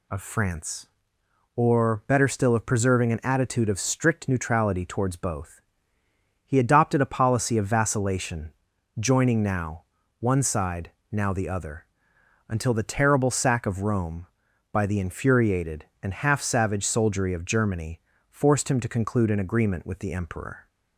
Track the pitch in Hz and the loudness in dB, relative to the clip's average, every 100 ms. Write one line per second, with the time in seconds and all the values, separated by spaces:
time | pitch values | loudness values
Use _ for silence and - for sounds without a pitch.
0 | _ 98 - - 98 82 - - - _ | _ -10 -6 -4 -2 -4 -10 -12 -14 _
1 | _ _ _ _ _ - 120 117 113 107 | _ _ _ _ _ 0 2 4 2 0
2 | - 139 135 - 127 117 - 123 127 123 | 0 2 2 2 2 2 0 0 4 4
3 | 120 113 123 131 127 120 107 98 - - | 4 0 0 -2 0 0 0 -2 -4 0
4 | 160 160 - 127 - 117 107 90 87 - | 0 0 -2 -2 0 0 2 -2 -4 -4
5 | 98 90 92 78 - - _ _ _ _ | -4 -4 -6 -6 -12 -20 _ _ _ _
6 | _ _ _ _ _ 135 120 147 160 156 | _ _ _ _ _ 0 6 6 6 2
7 | 131 - 127 123 - 113 101 113 107 110 | 0 2 2 2 0 -2 2 0 0 0
8 | 98 95 - 82 78 _ _ _ _ - | -2 -2 -6 -8 -10 _ _ _ _ -6
9 | 110 131 127 113 104 92 80 85 _ _ | 2 4 4 2 0 -2 -4 -10 _ _
10 | _ _ 117 135 131 113 92 87 85 _ | _ _ 0 0 0 -2 -2 -4 -10 _
11 | _ 107 101 92 80 92 78 76 _ _ | _ -4 -2 -2 -4 -6 -8 -14 _ _
12 | _ _ _ _ - 113 131 113 107 - | _ _ _ _ -8 -4 -2 -2 -2 0
13 | 143 143 127 - 135 117 110 92 104 101 | 2 4 2 0 0 0 -2 -2 -2 -2
14 | 82 85 87 _ _ _ _ 107 104 104 | -4 -8 -14 _ _ _ _ -2 0 -2
15 | 92 - 131 127 110 90 80 78 - _ | -4 -2 2 4 4 0 -4 -10 -14 _
16 | 101 92 143 143 - 123 110 104 - 120 | -10 -4 -2 0 0 0 0 0 -2 0
17 | 110 98 95 87 90 110 107 90 80 82 | 0 0 -2 -4 -2 0 0 -2 -8 -12
18 | _ _ _ - 147 143 - 135 113 120 | _ _ _ 0 2 2 2 -2 0 -4
19 | 107 127 110 104 92 113 107 85 - 92 | 0 2 2 0 0 0 0 -2 -6 -8
20 | 98 90 85 - - - _ _ _ | -6 -6 -6 -10 -12 -14 _ _ _